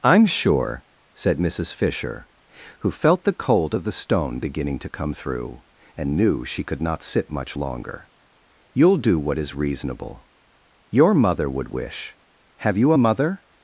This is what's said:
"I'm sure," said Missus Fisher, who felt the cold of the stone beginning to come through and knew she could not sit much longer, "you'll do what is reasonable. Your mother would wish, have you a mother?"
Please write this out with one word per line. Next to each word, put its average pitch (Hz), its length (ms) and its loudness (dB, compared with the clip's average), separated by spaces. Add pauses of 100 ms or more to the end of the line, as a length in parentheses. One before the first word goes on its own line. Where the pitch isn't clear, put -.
"I'm 180 220 8
sure," 62 580 0 (300)
said 82 260 0
Missus 85 320 -2
Fisher, - 560 -4 (520)
who 98 100 0
felt 165 340 2
the 196 100 0
cold 90 420 0
of 95 80 -4
the 104 80 -4
stone 69 480 -2
beginning 71 400 -4
to - 100 -10
come 76 240 -4
through 60 520 -8 (340)
and 73 180 -2
knew 82 300 2
she - 180 -8
could 73 180 -6
not 80 220 -4
sit - 260 -4
much 71 280 -8
longer, 64 540 -8 (640)
"you'll 170 240 4
do 110 200 2
what 73 220 -2
is 69 160 -6
reasonable. 69 720 -6 (640)
Your 165 240 6
mother 85 340 2
would 65 200 -4
wish, - 460 -10 (420)
have 101 200 0
you 139 160 4
a 160 60 4
mother?" 135 480 2 (200)